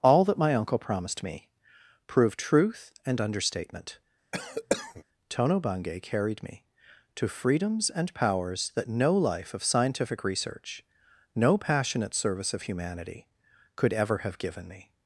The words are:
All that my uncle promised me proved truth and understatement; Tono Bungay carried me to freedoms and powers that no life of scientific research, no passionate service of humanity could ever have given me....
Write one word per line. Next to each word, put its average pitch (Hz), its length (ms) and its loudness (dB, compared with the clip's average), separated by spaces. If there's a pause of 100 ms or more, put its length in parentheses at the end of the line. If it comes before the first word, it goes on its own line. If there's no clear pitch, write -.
All 151 220 8
that - 120 0
my 151 180 4
uncle 113 240 0
promised 92 440 -4
me 85 280 -8 (580)
proved 117 320 4
truth 180 520 2 (140)
and 127 140 0
understatement; 104 800 -4 (1300)
Tono 165 300 2
Bungay 92 420 -4
carried 107 420 -4
me - 220 -14 (500)
to 117 120 -2
freedoms 196 640 0
and 175 240 -4
powers 92 640 0
that - 120 -2
no 127 280 2
life 92 380 0
of 98 100 -8
scientific 123 600 0
research, - 600 -6 (500)
no 131 240 4
passionate 135 560 -2
service 98 400 -2
of 98 100 -8
humanity 87 640 -8 (480)
could 113 180 2
ever 107 260 2
have 95 180 -6
given 90 300 -6
me.... 98 240 -18 (140)